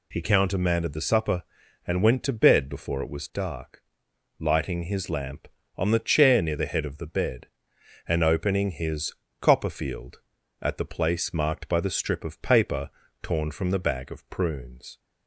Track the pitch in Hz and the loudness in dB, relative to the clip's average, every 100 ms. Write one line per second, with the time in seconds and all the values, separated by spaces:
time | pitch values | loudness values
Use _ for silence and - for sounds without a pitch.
0 | _ 85 - 101 98 95 90 85 82 78 | _ -6 2 2 2 2 2 2 0 -4
1 | - 110 - 90 - _ _ _ - 90 | 0 0 2 -4 -4 _ _ _ -4 2
2 | 107 127 - 113 147 90 69 71 - 67 | 4 2 -2 4 6 6 2 -8 -4 -4
3 | 65 71 - - 92 65 62 - _ _ | -4 -6 -6 -6 -6 -6 -12 -20 _ _
4 | _ _ _ _ 78 80 78 87 85 98 | _ _ _ _ 2 2 2 -4 -2 -4
5 | - 76 67 69 - _ _ - 98 113 | -2 -4 -4 -10 -16 _ _ -4 0 0
6 | - - 139 120 80 76 78 80 73 69 | 2 4 6 4 2 -2 0 -2 -2 -6
7 | 78 95 82 62 - _ _ _ - - | -6 -2 -2 -6 -16 _ _ _ -20 -20
8 | - 85 80 82 104 98 101 - 80 78 | -2 2 4 4 2 0 0 -2 -2 -2
9 | - - _ _ - 135 95 - 71 60 | -4 -8 _ _ 4 4 2 -4 -6 -6
10 | 60 - _ _ _ _ 78 - 80 - | -10 -18 _ _ _ _ -4 -2 -6 0
11 | 82 87 - 80 76 78 - 85 92 - | 0 0 -2 0 0 -2 -2 -2 0 -4
12 | - 87 80 - - 123 - 69 71 _ | -4 -4 -6 -10 2 2 2 -4 -6 _
13 | _ _ - 82 78 - 90 95 80 65 | _ _ -2 -2 -2 -2 -2 0 -2 -4
14 | 65 67 _ - 87 71 62 62 - - | -8 -12 _ -2 -2 -2 -8 -16 -18 -20
15 | _ _ | _ _